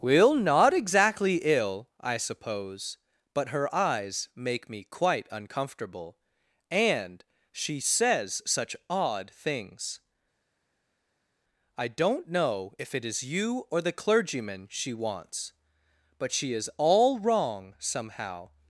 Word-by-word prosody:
"Well, 140 - +8
not 255 - +6
exactly 200 - +4
ill, 105 -8 +1
I 120 -1 -2
suppose, 100 -4 -6 0.4
but 140 -3 -1
her 145 -1 -2
eyes 100 - 0
make 125 -1 -4
me 105 -3 -11
quite 180 - 0
uncomfortable, 105 -6 -8 0.5
and 185 - +2 0.3
she 150 -2 -4
says 235 - +3
such - - +1
odd - - -1
things! - - -6 1.8
I - - -3
don't 170 - 0
know 100 - -1
if - - -9
it 130 -4 -3
is 110 +1 -2
you 215 - -2
or 170 - +2
the 175 -1 -1
clergyman 130 - 0
she 130 - -4
wants, 110 -7 -6 0.6
but 130 - -5
she 140 -4 0
is 110 -2 -3
all 220 - +6
wrong 160 - 0
somehow 90 +2 -6
135 Hz, 120 wpm, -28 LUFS, -, 1.8 s, Well